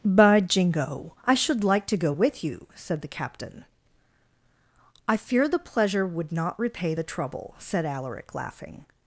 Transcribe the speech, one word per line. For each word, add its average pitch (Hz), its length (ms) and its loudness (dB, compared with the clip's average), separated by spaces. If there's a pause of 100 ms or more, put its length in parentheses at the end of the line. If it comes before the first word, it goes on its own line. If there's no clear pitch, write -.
'By 208 360 8
jingo! 165 760 0 (100)
I 254 100 6
should 254 280 0
like 202 240 2
to 208 100 0
go 160 140 2
with 185 340 0
you,' 143 300 -8
said - 280 -6
the - 60 -14
captain. - 560 -10 (1400)
'I 220 80 2
fear 240 320 0
the 339 100 0
pleasure 196 480 0
would 165 260 -6
not 165 260 -4
repay 202 360 -4
the 160 120 -4
trouble,' - 540 -8
said 170 280 -4
Alaric, 131 480 -8
laughing. 147 520 -12 (200)